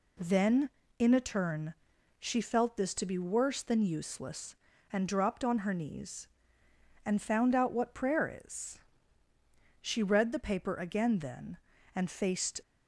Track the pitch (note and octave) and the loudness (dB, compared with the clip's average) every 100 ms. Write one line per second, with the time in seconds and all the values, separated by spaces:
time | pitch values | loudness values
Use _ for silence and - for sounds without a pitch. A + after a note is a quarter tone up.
0 | _ - E3+ F#3+ G#3 B3 C#4+ _ _ _ | _ -10 0 4 6 4 2 _ _ _
1 | A#3+ B3+ B3+ G#3 F3 D#3 D#3 - _ _ | 4 4 4 -2 -2 -4 -8 -12 _ _
2 | _ _ - A#3 - A3+ A#3 - F#3 - | _ _ -4 -2 2 2 2 0 -4 -2
3 | F#3 F#3 F3 A3 C4+ - - A3+ G3+ D#3 | -4 -4 0 2 2 -2 0 2 2 0
4 | - - C3 - - - _ _ _ G3+ | -6 -10 -10 -10 -14 -18 _ _ _ -4
5 | F#3+ G3 G3 - B3 A#3+ G3 F3+ D3+ C3+ | 0 2 0 0 0 0 0 -4 -6 -8
6 | - - - _ _ _ _ _ _ - | -10 -12 -16 _ _ _ _ _ _ -10
7 | - G#3 - A3 B3+ B3+ B3+ A#3 A#3+ - | -2 -2 0 2 4 4 2 0 -4 -2
8 | B3+ D#4 C#3+ A#2+ - - - - _ _ | 0 0 0 -6 -14 -12 -12 -14 _ _
9 | _ _ _ _ _ _ _ _ - A#3 | _ _ _ _ _ _ _ _ -4 -2
10 | G3 G#3 A#3 C#4 - F#3 G3 - F3 G#3 | 4 4 4 -2 -2 -2 -2 -4 -4 0
11 | A#3+ G#3 C#3 B2 C#3+ F3 _ _ - - | 2 0 -2 -10 -12 -14 _ _ -8 -4
12 | F#3 - G3 F#3 - - _ _ | -4 -2 -2 0 -4 -6 _ _